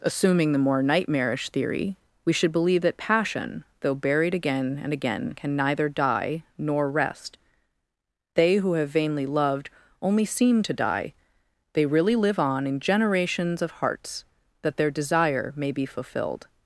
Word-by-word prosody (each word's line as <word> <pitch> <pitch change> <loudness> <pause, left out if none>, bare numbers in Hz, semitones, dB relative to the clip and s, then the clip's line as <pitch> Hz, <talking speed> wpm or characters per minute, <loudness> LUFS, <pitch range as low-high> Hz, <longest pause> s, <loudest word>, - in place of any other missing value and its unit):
Assuming 175 -5 +3
the 140 - +2
more 135 0 +3
nightmarish 140 -3 +1
theory, 190 +8 -3 0.3
we 165 - +3
should 175 +1 +2
believe 175 +2 +3
that 170 -1 +1
passion, 220 -7 -1 0.2
though 140 - +1
buried 145 +6 +1
again 135 -5 -1
and 145 - -5
again, 130 -8 -3
can 145 -1 -5
neither 145 +2 +1
die 145 +2 -1 0.2
nor 145 -1 0
rest. 155 +2 -2 1.0
They 170 +3 +5
who 195 -3 +1
have 155 -3 0
vainly 150 -2 0
loved 140 -1 0 0.3
only 205 +3 +2
seem 235 +2 +3
to - - -2
die; - - -2 0.6
they 155 -1 +3
really 160 +10 +3
live 205 -4 +2
on 135 -3 +1
in 135 0 -2
generations 180 -1 +1
of 170 -1 -3
hearts, - - -4 0.4
that 155 -4 -1
their 150 -1 +2
desire 150 -1 0
may 140 -1 -3
be 135 -1 -3
fulfilled. 130 -2 -7
150 Hz, 155 wpm, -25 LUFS, 140-180 Hz, 1.0 s, They